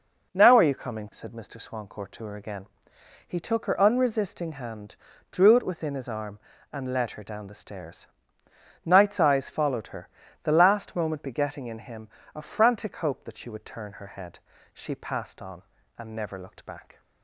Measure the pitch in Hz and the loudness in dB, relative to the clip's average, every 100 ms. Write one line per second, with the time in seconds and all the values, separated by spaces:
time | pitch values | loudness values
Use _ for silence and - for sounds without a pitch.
0 | _ _ _ 185 220 247 160 131 139 110 | _ _ _ 6 8 10 6 2 -6 -6
1 | 104 - 107 113 104 113 - 113 104 - | -8 -8 -8 -10 -12 -10 -8 -8 -10 -10
2 | 98 - 107 104 101 101 98 _ _ _ | -8 -8 -8 -8 -8 -8 -10 _ _ _
3 | - - _ 175 - 226 - - 202 247 | -20 -20 _ -6 -2 -2 -2 4 4 4
4 | 254 214 202 - 165 139 120 107 104 - | 2 0 -2 -4 -8 -6 -8 -8 -12 -16
5 | - - _ - 196 240 - 170 151 139 | -20 -20 _ 6 8 8 4 -4 -4 -4
6 | 123 110 107 101 _ _ _ 143 127 127 | -4 -6 -6 -10 _ _ _ -6 -2 0
7 | 120 - 104 107 101 101 - 98 82 - | -2 -4 -8 -8 -8 -8 -8 -8 -8 -10
8 | - _ _ _ _ _ - _ 165 185 | -10 _ _ _ _ _ -20 _ 4 6
9 | 202 - 156 139 - - 147 127 - 90 | 6 4 4 4 0 0 0 0 -6 -12
10 | - _ - _ - 156 180 202 - 180 | -12 _ -20 _ 2 6 6 4 -4 -4
11 | 160 156 139 120 143 143 123 113 120 113 | -4 -4 -6 -2 -4 -4 -10 -10 -10 -12
12 | 110 - - - - - 226 233 202 - | -14 -20 -16 -14 -10 2 4 4 -6 -2
13 | 156 131 - - 123 107 - - 104 98 | -2 -2 -10 -12 -10 -10 -10 -10 -10 -10
14 | 98 - 87 - _ _ _ - - 135 | -14 -10 -12 -14 _ _ _ -10 -8 -8
15 | - 127 107 - 98 90 _ _ _ - | -4 -6 -6 -10 -12 -12 _ _ _ -14
16 | 110 110 107 95 92 - - 85 - - | -10 -6 -6 -8 -12 -14 -14 -14 -16 -20
17 | _ _ | _ _